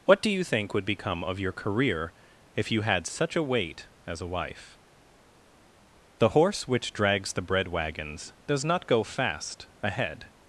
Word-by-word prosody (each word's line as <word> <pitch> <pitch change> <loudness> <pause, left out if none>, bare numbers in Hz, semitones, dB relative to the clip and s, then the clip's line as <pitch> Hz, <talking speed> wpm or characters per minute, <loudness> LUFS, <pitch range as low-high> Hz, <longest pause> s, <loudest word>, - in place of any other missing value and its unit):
What 195 +1 +9
do 220 - +3
you 190 -3 +2
think 105 - 0
would 100 - 0
become 90 -4 -2
of 95 +1 -4
your 95 -1 -2
career 105 - 0 0.4
if - - -1
you 110 -1 +3
had 90 -6 +2
such 165 - -1
a 170 - +3
weight 120 - -1 0.2
as 85 -2 -6
a 90 - -7
wife? 90 -1 -7 1.4
The 115 - +6
horse 165 - +4
which 125 -2 0
drags 100 -1 +2
the 100 - -3
bread 95 +1 +1
wagons 80 -2 -5
does 145 -1 +1
not 175 +3 +1
go 110 - +4
fast - - -3
ahead. - - -2
100 Hz, 170 wpm, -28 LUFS, 90-135 Hz, 1.4 s, What